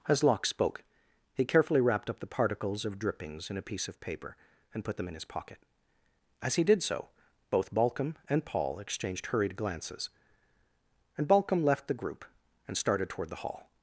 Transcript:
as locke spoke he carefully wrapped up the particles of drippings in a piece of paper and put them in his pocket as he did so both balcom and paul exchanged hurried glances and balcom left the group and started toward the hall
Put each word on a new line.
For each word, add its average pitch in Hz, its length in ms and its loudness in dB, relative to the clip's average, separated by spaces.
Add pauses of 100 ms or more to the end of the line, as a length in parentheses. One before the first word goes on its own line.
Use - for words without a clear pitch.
as 151 160 4
locke 123 220 4
spoke - 380 0 (500)
he 131 120 0
carefully 151 360 4
wrapped 117 280 2
up 110 100 -6
the - 80 -8
particles 104 560 0
of 98 160 -6
drippings 82 500 -4
in 101 80 -4
a 95 40 -4
piece - 260 -6
of - 140 -14
paper - 340 -8 (380)
and 110 100 -4
put - 140 -4
them 92 100 -4
in 87 60 -8
his 78 120 -12
pocket - 320 -10 (840)
as - 140 0
he 170 80 2
did 190 200 4
so - 260 -4 (400)
both 98 260 0
balcom 123 440 2 (120)
and 143 140 2
paul 76 360 -2
exchanged 98 480 -6
hurried 101 280 0
glances 95 540 -6 (1080)
and 151 100 -2
balcom 190 360 4
left 143 240 2
the 147 60 -2
group 95 320 -6 (420)
and 101 100 -6
started 95 320 2
toward 82 200 -6
the - 140 -10
hall - 260 -10 (140)